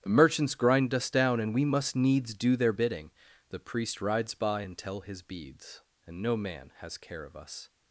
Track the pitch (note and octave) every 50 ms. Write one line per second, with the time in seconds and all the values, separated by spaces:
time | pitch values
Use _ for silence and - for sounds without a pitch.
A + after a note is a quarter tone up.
0 | _ G2 G#2 C3 D#3+ D#3 - - D3+ C3 - - B2 A#2+ C3 C3+ C3+ A#2+ C3 B2+
1 | - - - C3+ C3 B2+ B2 A#2 G#2+ A2 G#2+ B2+ D3 D3 C3+ C#3+ C#3 - - C3
2 | B2+ C3+ C3+ C3+ B2 A2+ A2 G2+ A#2 B2 B2+ A#2+ B2 A#2 G2+ G2+ A#2 A#2+ G#2+ D#2
3 | D2+ D#2 _ _ - - - _ _ _ - - _ - - A#2 A2+ - - -
4 | G2 G2+ G#2+ A2+ A2+ A2 - _ A2+ G#2+ G#2 G#2 G#2 F#2 F2+ - - F#2+ G2 G#2
5 | - G#2 G2 F2+ F2 - F#2+ F2 D2+ C2+ C2+ - - - - - _ _ _ _
6 | _ - E2 F2 G#2 A#2+ A#2+ A2 G#2 F#2+ E2+ C#2+ C2+ - _ - - E2 - -
7 | - - F2+ D#2+ D2 C#2+ - D2+ D2 - - - - _ _ _ _ _